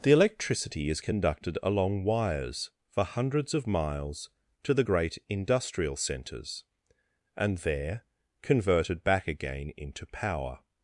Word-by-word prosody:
The 140 - +7
electricity 150 - +4
is 80 - 0
conducted 100 -5 -1
along 95 0 +1
wires 100 - 0 0.2
for - - +1
hundreds 135 +4 -1
of 150 -6 0
miles 75 -6 -2 0.3
to 145 - +3
the 135 -1 +4
great 85 -10 +2
industrial 105 - 0
centres, 65 -1 -4 0.7
and 100 -3 +1
there 80 +8 -2 0.4
converted 95 - +3
back 95 -2 +4
again 70 -1 -5
into 70 -2 -10
power. 65 -2 -4
95 Hz, 120 wpm, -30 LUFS, 75-115 Hz, 0.7 s, The